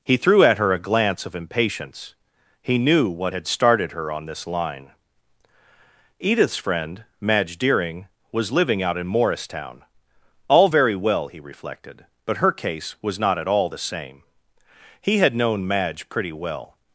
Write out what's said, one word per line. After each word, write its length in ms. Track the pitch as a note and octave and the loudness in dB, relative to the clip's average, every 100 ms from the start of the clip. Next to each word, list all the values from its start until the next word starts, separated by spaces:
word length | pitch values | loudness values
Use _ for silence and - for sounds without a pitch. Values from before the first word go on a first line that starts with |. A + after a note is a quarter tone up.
He 140 | - B2+ | 2 2
threw 260 | - G3+ | 6 6
at 140 | C#3+ G2+ | 6 6
her 160 | G2+ | 2
a 60 | F#2 | 0
glance 460 | F#2+ A2+ G#2 F2+ | 2 2 2 0
of 100 | F2+ | -8
impatience. 800 | F2 E2 A#2+ A2+ - C#2+ - - _ _ _ _ _ | -10 -6 -2 -2 -2 -10 -14 -18 _ _ _ _ _
He 160 | - B2 | -2 0
knew 320 | B2+ E3 A2 | 2 2 2
what 240 | E2+ F#2 | -2 -4
had 160 | F#2 E2+ | -4 -6
started 460 | - A#2+ A2+ F2 | 2 4 4 0
her 180 | E2 D#2 | -4 -6
on 140 | D#2 | -6
this 220 | D#2 D#2 - | -8 -10 -6
line. 420 | E2+ E2 C#2 C2+ _ _ _ _ _ _ _ _ _ _ _ _ _ | -4 -4 -8 -16 _ _ _ _ _ _ _ _ _ _ _ _ _
Edith's 360 | F#3+ A3+ D#3+ - | 0 2 2 0
friend, 480 | - E2+ D#2+ F#2 - _ | -2 -2 -4 -10 -18 _
Madge 380 | G#2 G#2+ F2 E2+ | 0 2 0 -2
Deering, 480 | B2+ A#2 E2+ E2 G2 _ _ | 0 2 -2 -8 -16 _ _
was 220 | A2+ G#2 | -4 0
living 300 | C#3 D#3 G2+ | 0 2 0
out 140 | F2+ F2 | 0 -2
in 100 | F2+ | -2
Morristown. 760 | A2+ A2+ E2 - D#2+ C#2 B1 _ _ _ _ _ _ - | 0 0 0 -8 -10 -10 -16 _ _ _ _ _ _ 4
All 200 | D3+ F#3+ | 6 6
very 280 | D3+ B2+ G2 | 4 2 2
well, 320 | G#2 F#2 C#2+ | 0 0 -2
he 120 | E2+ | -12
reflected, 680 | C#2+ C#2+ D2+ C2+ - C#2 - _ - | -18 -14 -12 -12 -16 -20 -20 _ -6
but 120 | - | 0
her 140 | F#3 | 0
case 440 | - G2 D#2+ - - | 0 -6 -6 -10 -8
was 180 | G#2+ F#2+ | -6 -2
not 180 | G#2 F2 | 0 0
at 100 | E2 | 0
all 220 | G#2 F2 | 0 0
the 100 | D#2+ | -6
same. 460 | - E2+ C2+ C#2 _ _ _ _ _ _ - _ | -8 -8 -10 -16 _ _ _ _ _ _ -20 _
He 180 | - G#3+ | -2 2
had 180 | E3+ A#2 | 2 2
known 320 | A#2 G#2+ F#2 | 0 0 0
Madge 420 | G2 F2 D#2 - | 0 -2 -6 -8
pretty 220 | A#2+ F2+ | -6 -6
well. 440 | D#2 E2+ D2 A#1 _ _ | -6 -6 -6 -10 _ _